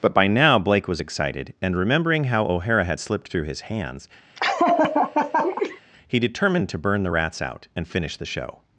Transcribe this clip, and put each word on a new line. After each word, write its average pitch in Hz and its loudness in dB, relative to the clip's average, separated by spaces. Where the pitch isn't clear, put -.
But 98 0
by 98 6
now 127 4
Blake 98 2
was 85 -4
excited, 71 -6
and 92 0
remembering 151 0
how 113 0
O'Hara 90 2
had 80 -2
slipped - -4
through 78 -2
his 69 -8
hands, 76 -8
he 123 0
determined 120 0
to 95 -6
burn 101 0
the 87 0
rats 80 0
out 64 -8
and 87 -4
finish 80 -4
the - -10
show. - -8